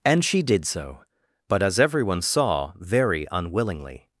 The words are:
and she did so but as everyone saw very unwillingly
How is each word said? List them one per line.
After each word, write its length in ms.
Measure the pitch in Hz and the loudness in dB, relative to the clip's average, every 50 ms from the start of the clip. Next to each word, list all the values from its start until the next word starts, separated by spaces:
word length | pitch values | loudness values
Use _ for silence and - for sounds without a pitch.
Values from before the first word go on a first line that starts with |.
| _ | _
and 220 | 135 151 175 170 | 4 4 4 2
she 160 | - - 190 | 2 0 0
did 240 | 147 - 107 92 76 | 2 2 2 2 2
so 380 | - - 85 71 67 67 - _ _ _ _ _ _ _ _ _ | -4 -6 -6 -8 -10 -14 -16 _ _ _ _ _ _ _ _ _
but 140 | _ 101 98 | _ 0 2
as 180 | 98 98 92 113 | 2 2 4 4
everyone 440 | 139 147 147 151 120 98 92 87 85 | 2 4 2 0 0 0 0 -2 -2
saw 500 | - - 147 139 110 82 71 69 76 87 - | 0 0 0 2 2 0 0 -2 -6 -10 -14
very 480 | 90 87 110 123 131 110 85 78 76 - | -6 0 0 2 2 2 0 -2 -4 -4
unwillingly 760 | - 90 87 85 85 107 117 107 85 76 69 67 64 60 _ _ _ _ | -4 -4 -4 -2 -2 -2 -2 -2 -4 -8 -10 -14 -16 -18 _ _ _ _